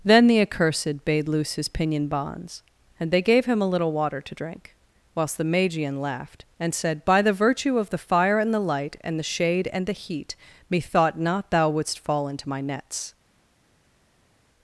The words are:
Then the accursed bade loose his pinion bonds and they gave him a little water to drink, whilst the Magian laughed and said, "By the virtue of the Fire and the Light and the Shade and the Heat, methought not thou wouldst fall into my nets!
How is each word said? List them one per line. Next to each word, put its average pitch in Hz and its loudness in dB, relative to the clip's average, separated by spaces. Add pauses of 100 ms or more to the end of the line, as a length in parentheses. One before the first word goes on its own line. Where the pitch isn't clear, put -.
Then 226 8
the 233 6
accursed 156 -2
bade 151 0
loose 151 -2
his 147 -6
pinion 151 -2
bonds 151 -8 (360)
and 165 -4
they 180 4
gave 233 4
him 233 2
a 196 2
little 175 0
water 151 -2
to - -16
drink, - -12 (400)
whilst 156 -2
the 165 -2
Magian 160 0
laughed 139 -8 (120)
and 170 -2
said, 156 -4
"By 190 4
the 208 2
virtue 247 0
of 214 -2
the 180 -4
Fire 190 2
and 220 0
the 214 0
Light 151 -4
and 165 -4
the 156 -4
Shade 175 0
and 185 -4
the 202 -4
Heat, - -10 (340)
methought 165 2
not 170 -2
thou 160 4
wouldst 156 -4
fall 147 -2
into 139 -8
my 139 -4
nets! - -8 (1500)